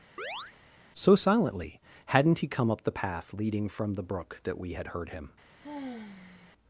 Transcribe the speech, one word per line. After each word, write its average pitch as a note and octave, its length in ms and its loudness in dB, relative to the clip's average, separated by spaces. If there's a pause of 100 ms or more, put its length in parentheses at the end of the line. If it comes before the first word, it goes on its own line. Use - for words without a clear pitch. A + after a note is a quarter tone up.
(960)
So F#3+ 200 8
silently D3 680 2 (260)
hadn't D3+ 340 6
he - 60 -2
come A#2+ 240 2
up A2 120 0
the - 100 0
path - 420 -6
leading G#2 360 -2
from G#2 260 -2
the F#2+ 80 -4
brook F2+ 400 -8
that F2+ 160 -4
we F2+ 140 -6
had - 160 -8
heard E2+ 220 -8
him. D#2 200 -12 (1400)